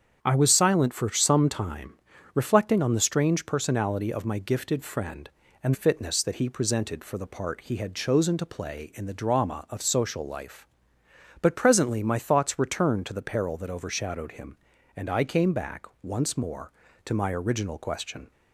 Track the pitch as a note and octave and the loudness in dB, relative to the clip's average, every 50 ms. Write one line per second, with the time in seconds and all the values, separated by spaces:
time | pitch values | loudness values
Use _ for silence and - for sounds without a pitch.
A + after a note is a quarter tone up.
0 | _ _ _ _ _ C3 C3 C3+ D3 C#3+ - - F3+ F#3 G3 F3 C#3 B2 - - | _ _ _ _ _ 2 4 4 6 6 6 6 6 6 6 6 4 2 2 0
1 | B2+ G#2+ - - - - C#3+ D3+ C#3+ C#3+ - - G#2+ F2 D2+ D2+ C2+ B1+ - _ | -2 -2 0 0 4 6 6 6 6 4 2 0 -4 -4 -4 -8 -12 -14 -16 _
2 | _ _ - - - - _ C#3+ C3 - G#3+ G#3 G#3 - A3+ G3+ D3 B2 A#2 A2 | _ _ -20 -20 -20 -4 _ -2 2 6 6 4 6 6 2 2 4 2 2 2
3 | - - - D3+ C#3+ D#3+ E3+ D#3+ - - - C#3 - - C3 A#2 G#2+ G2+ G2+ G2+ | 2 2 2 2 2 2 2 0 -2 -4 -4 -2 0 0 0 2 2 0 0 -2
4 | G#2 G#2+ - G#2+ G2+ A2+ G#2+ G#2 G2 - C3 B2 - - D#3 C#3 - - - C3 | -2 -4 -4 -4 -4 -4 -4 -4 0 -2 -2 -2 0 -4 -4 -4 -4 -6 -6 -6
5 | F#2+ D#2 - D2 D2 - _ _ _ _ _ _ - B2+ C3+ - - D#3+ - - | -6 -6 -10 -12 -16 -18 _ _ _ _ _ _ 0 0 0 4 4 2 2 2
6 | G2 E2+ - - - G#2 F#2+ - B2+ B2 - - A#2+ G#2+ A#2 A2+ G#2+ - E2 D#2 | -4 -4 -2 -2 -2 -2 -2 -2 -4 -4 -2 -2 0 0 2 0 0 -2 -8 -10
7 | - - - F#2+ F#2 - - - G2 F2 - - - - B2+ - G#2+ F#2+ F#2 - | -10 -10 -8 -8 -8 -10 -10 -8 -6 -6 -6 -8 -6 -8 -6 -6 -6 -8 -6 -6
8 | - - B2+ D3+ E3 F3 E3+ E3 E3+ - - - F2 D2+ D2 D2+ D2+ - - - | 0 4 4 4 4 4 0 -2 -4 -8 -8 -10 -8 -8 -8 -10 -12 -14 -10 -8
9 | G2+ F#2+ F#2 - A2 A2 A#2+ C3 A#2+ F2+ - D#2 - _ - - - - - B2+ | -8 -8 -6 -4 -2 0 2 2 2 0 -4 -8 -10 _ -10 -4 -4 0 0 0
10 | A#2 - - E2+ D2+ C#2 C#2+ C#2+ C2 B1+ - - - _ _ _ _ _ _ _ | 0 -2 -4 -8 -8 -8 -8 -10 -12 -14 -18 -20 -20 _ _ _ _ _ _ _
11 | _ _ - - - - - - - E3+ F3 - - B3+ B3 G3+ D3 B2 A#2 A2 | _ _ -20 -20 -20 -20 -10 0 0 0 0 6 6 6 6 6 4 2 0 -2
12 | G#2 A2 A#2 A#2 - - D3+ C#3+ C#3 - - - C3 - - - F3+ D#3 A#2 G2 | 0 0 0 0 2 2 2 2 2 0 -2 -2 -2 -2 0 2 2 2 2 0
13 | F2 - G2 G2 - - - A#2 G2 F2 E2 F2 F#2+ F#2 F2+ F2 F#2 E2+ - - | -2 -4 -8 -8 -8 -4 -2 -2 -2 -2 -4 -6 -6 -8 -6 -6 -6 -6 -6 -4
14 | A2+ F#2 E2+ E2 D#2 D2+ - - - C#2 - _ _ _ _ _ _ _ _ G2+ | -4 -4 -6 -6 -8 -10 -12 -14 -14 -14 -16 _ _ _ _ _ _ _ _ -8
15 | G2+ F#2+ F#2 A2 C#3 C3 - E3 E3+ F#3 E3 A2+ D2 C2+ B1+ - - - _ _ | -4 -2 0 0 0 0 2 2 2 2 0 0 -4 -6 -10 -14 -16 -20 _ _
16 | - F#2 G2 A2 D3 - - - G#2+ E2+ C#2+ C2+ C#2 - _ _ _ - _ _ | -10 -6 -2 -2 -2 -2 -2 -4 -4 -4 -6 -10 -12 -14 _ _ _ -20 _ _
17 | _ - A2+ G#2+ G2+ F#2+ F#2 F2 F2+ A2+ A#2+ A2 G#2 F#2 D#2 D2+ - - - - | _ -4 -2 0 0 0 -2 -2 -2 -2 -2 -2 -2 -4 -6 -6 -6 -6 -6 -6
18 | - - - - - - _ _ _ _ | -6 -12 -12 -14 -16 -18 _ _ _ _